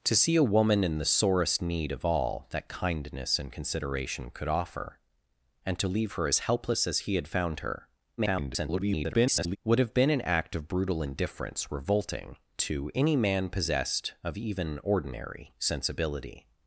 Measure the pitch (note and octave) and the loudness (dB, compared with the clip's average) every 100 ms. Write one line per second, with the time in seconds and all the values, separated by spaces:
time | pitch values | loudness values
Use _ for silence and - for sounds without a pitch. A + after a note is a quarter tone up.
0 | - A2 - E3 B2+ G#2 A2 G#2 F2+ D#2 | 2 2 4 4 4 4 6 4 4 2
1 | D2 - G2+ F#2 E2 - F2 E2+ D2+ C#2 | 0 2 4 4 2 0 0 -2 -2 -2
2 | E2+ D#2+ A#1+ G#1 - D2+ - - F2+ D#2+ | 0 2 0 -4 -6 -8 -6 -4 -2 0
3 | C#2 C2+ B1+ - C#2 - D2 - C#2 C#2 | -4 -6 -2 -2 -2 -6 -4 -2 -2 -2
4 | C2 - A#1+ - D2 E2 E2+ - G1+ - | -4 -6 -8 -6 -2 0 -2 -8 -10 -12
5 | _ _ _ _ _ _ G2 F2+ F#2+ G2+ | _ _ _ _ _ _ -4 -2 0 0
6 | G#2+ - D2+ C#2 - A#2+ - A2 F2+ - | -2 0 0 0 0 -2 0 0 0 -2
7 | - F#2 D2+ F#2 F2 D#2 A1 - - _ | 0 -2 0 -2 0 -2 -6 -8 -12 _
8 | _ - G#2+ F#2 C#2 - D#2 F2+ G2+ D#2+ | _ -2 0 0 -2 -4 -2 0 0 0
9 | D2+ G#2+ B2+ - E2+ F#2+ G#2+ A#2 A#2+ - | 2 4 4 2 -2 -2 2 4 4 4
10 | C#3 D3 - E2 - E2 D2 F2+ F#2+ E2 | 4 2 2 0 0 -6 -2 0 2 0
11 | D2 C#2+ F2 - A1 - - D2 C#2 G#2 | -2 -2 -4 -2 -6 -6 -6 -6 0 0
12 | - G#1 G1+ B1+ _ - - C#2+ D2 B2 | 0 -8 -8 -16 _ -6 -2 -2 -2 2
13 | D3+ D3 G#2 F#2+ F#2+ G2 D#2+ C#2 B1+ - | 2 4 4 2 0 -2 0 0 0 -4
14 | - - E2+ D#2+ A2 G2 E2 D2 - G2 | -6 -6 -6 -4 -4 -2 -2 -2 2 0
15 | C#2 A#1 - - C2 _ - D2 - D2 | 0 -8 -8 -12 -16 _ -4 -2 -4 -2
16 | D#2+ C#2+ B1 G1+ _ _ | -2 -2 -8 -14 _ _